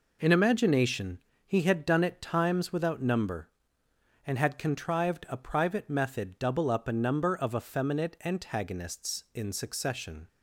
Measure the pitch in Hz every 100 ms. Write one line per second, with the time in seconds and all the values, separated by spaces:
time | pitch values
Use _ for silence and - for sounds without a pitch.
0 | _ _ 160 170 214 233 220 139 123 -
1 | 95 87 _ _ _ 196 170 180 147 165
2 | 175 - - 170 170 180 175 175 165 156
3 | 127 120 101 85 78 _ _ _ _ _
4 | _ _ - 127 147 - 156 143 - 165
5 | 175 165 - 127 - 151 170 196 - 143
6 | 131 123 98 90 127 135 147 113 - 113
7 | 120 147 175 180 131 135 - 139 135 147
8 | 165 - 170 185 - 110 92 92 87 -
9 | - - _ - 104 95 - - 139 123
10 | - 80 82 _